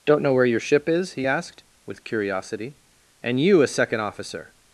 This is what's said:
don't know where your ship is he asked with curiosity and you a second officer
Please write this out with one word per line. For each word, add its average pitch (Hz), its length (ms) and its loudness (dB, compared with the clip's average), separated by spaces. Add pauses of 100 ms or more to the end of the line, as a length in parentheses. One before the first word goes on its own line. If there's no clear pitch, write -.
don't 147 160 4
know 143 120 2
where 127 120 4
your 120 140 2
ship 143 300 0
is 175 240 -2
he 135 140 -6
asked 143 380 -6 (220)
with - 180 -16
curiosity 104 720 -6 (460)
and 123 180 -2
you 175 220 6
a 120 60 4
second 120 320 -2
officer 98 540 -10 (200)